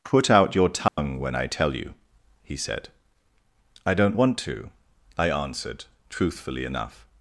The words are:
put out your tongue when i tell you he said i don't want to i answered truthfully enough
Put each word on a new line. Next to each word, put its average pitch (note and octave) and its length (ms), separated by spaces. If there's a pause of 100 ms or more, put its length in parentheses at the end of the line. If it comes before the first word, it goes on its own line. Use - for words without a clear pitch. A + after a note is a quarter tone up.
put - 280
out G2 240
your F2+ 140
tongue C#2 500
when C2 160
i B1+ 100
tell C#2+ 300
you - 180 (480)
he - 160
said - 320 (960)
i F#2+ 80
don't G2+ 240
want B2 300
to A1+ 260 (460)
i E2+ 140
answered C#2 560 (240)
truthfully C2 560
enough B1 400 (140)